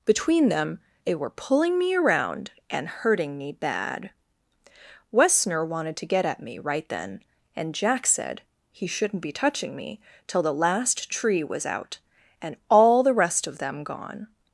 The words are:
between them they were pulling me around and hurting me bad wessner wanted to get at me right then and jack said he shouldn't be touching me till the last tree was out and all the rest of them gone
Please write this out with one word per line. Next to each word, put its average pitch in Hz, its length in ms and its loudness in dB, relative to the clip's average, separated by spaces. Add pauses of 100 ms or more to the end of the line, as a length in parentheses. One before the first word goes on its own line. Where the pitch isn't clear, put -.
between 311 440 4
them 156 300 -2 (260)
they 180 100 0
were 143 140 -6
pulling 339 480 2
me 359 180 0
around 151 560 0 (180)
and - 180 -6
hurting 170 500 -2
me 143 140 -10
bad 95 600 -6 (1000)
wessner 220 540 4
wanted 160 320 -6
to - 100 -10
get 190 180 2
at 156 160 -2
me 110 180 -12
right 147 300 -6
then 95 340 -8 (340)
and 160 180 -6
jack 247 320 0
said - 360 -2 (300)
he - 140 -8
shouldn't 202 360 -4
be 151 100 -8
touching 170 440 -2
me - 240 -12 (260)
till 180 160 0
the 151 120 0
last 180 560 0
tree 196 320 0
was - 240 -6
out - 320 -8 (420)
and - 160 -10 (140)
all 233 320 8
the 269 100 4
rest 180 340 2
of 147 120 -10
them 143 260 -6
gone - 440 -12 (260)